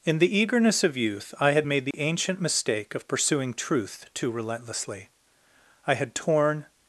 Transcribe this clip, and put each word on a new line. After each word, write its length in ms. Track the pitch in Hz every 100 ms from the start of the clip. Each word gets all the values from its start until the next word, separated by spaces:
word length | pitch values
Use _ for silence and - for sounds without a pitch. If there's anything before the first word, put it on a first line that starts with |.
In 140 | - 156
the 180 | 180
eagerness 480 | 202 220 240 226 -
of 140 | 180 131
youth 340 | 110 101 - -
I 120 | 143
had 160 | 147 147
made 180 | 143
the 160 | 131 143
ancient 400 | 147 165 - 185
mistake 540 | 165 - - 107 104
of 120 | 120 -
pursuing 460 | 135 - 151 127
Truth 540 | 120 - 147 98 - -
too 160 | - 135
relentlessly. 800 | 117 110 117 117 - - 101 98 _ _ _ _ _ _ _ -
I 80 |
had 200 | 127 135
torn 520 | - - 156 147 151 143 _